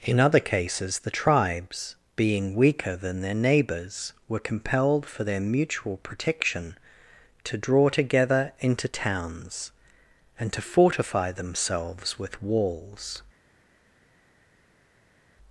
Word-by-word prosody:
In 125 +1 +3
other 145 +3 +8
cases 95 -2 -2
the - - -7
tribes, 85 0 +1 0.2
being 100 -3 +1
weaker 130 -6 +4
than 90 0 -6
their 95 +2 -3
neighbours, 110 - +1 0.2
were 110 -1 -2
compelled 135 +7 +1
for 110 - -7
their 100 -2 -2
mutual 115 -2 -2
protection 95 - -3 0.7
to - - -5
draw 135 +6 +5
together 135 -1 +3
into 125 -3 0
towns, 85 -5 -5 0.7
and - - -4
to - - -3
fortify 100 - +3
themselves 90 0 -3
with 95 - -10
walls. 100 -2 -3
105 Hz, 105 wpm, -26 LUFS, 95-130 Hz, 0.7 s, other